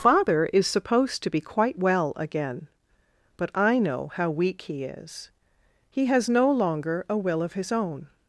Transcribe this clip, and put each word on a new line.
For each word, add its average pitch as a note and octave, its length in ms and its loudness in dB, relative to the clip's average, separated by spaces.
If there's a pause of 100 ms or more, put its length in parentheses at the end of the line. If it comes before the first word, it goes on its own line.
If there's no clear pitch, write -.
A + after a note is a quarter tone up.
Father A#3 460 4
is F#3+ 180 4
supposed A#3+ 560 0
to - 80 -4
be D#3+ 100 0
quite A3 380 -2
well F#3 380 0
again, D3+ 540 -6 (680)
but - 160 -4
I G#3+ 240 2
know D3 380 -2
how E3+ 160 -2
weak F3+ 320 -2
he C#3+ 200 -8
is. - 460 -14 (640)
He C4+ 160 0
has B3+ 200 2
no A#3+ 240 4
longer E3+ 600 0
a G#3+ 80 0
will F3 240 0
of E3+ 100 -4
his G3 180 -6
own. E3 380 -4 (220)